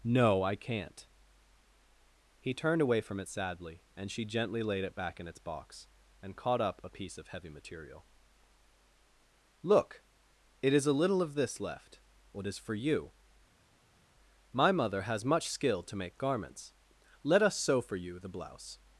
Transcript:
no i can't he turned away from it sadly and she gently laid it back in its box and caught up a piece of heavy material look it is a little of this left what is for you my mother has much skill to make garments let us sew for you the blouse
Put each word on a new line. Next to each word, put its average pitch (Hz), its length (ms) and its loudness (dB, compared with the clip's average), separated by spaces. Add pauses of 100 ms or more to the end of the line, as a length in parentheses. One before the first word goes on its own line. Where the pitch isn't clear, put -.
no 117 400 6
i 98 120 0
can't - 520 -8 (1300)
he 131 140 -4
turned 165 280 2
away 120 200 4
from 101 180 -6
it 95 100 -8
sadly 87 560 -8 (120)
and 98 140 -8
she 117 140 -6
gently 113 380 -2
laid 101 220 0
it 92 100 -6
back 90 260 -6
in 87 80 -10
its 82 100 -14
box - 500 -12 (340)
and 98 140 -12
caught 123 240 0
up 101 240 -2
a 92 60 -14
piece - 280 -12
of - 100 -16
heavy 87 220 -12
material 76 560 -16 (1600)
look - 420 4 (580)
it 135 120 6
is 139 120 6
a 147 60 4
little 180 300 4
of 151 120 -4
this 143 240 -2
left - 440 -8 (300)
what 98 140 -8
is 98 120 -4
for - 160 -6
you 107 380 0 (1400)
my 156 220 4
mother 104 300 2
has 110 220 -2
much 156 240 2
skill 107 340 0
to - 120 -12
make 92 220 -6
garments 123 560 -4 (500)
let 170 180 6
us 208 160 4
sew 131 240 4
for - 140 -6
you 87 240 -8
the 92 80 -14
blouse - 540 -12 (200)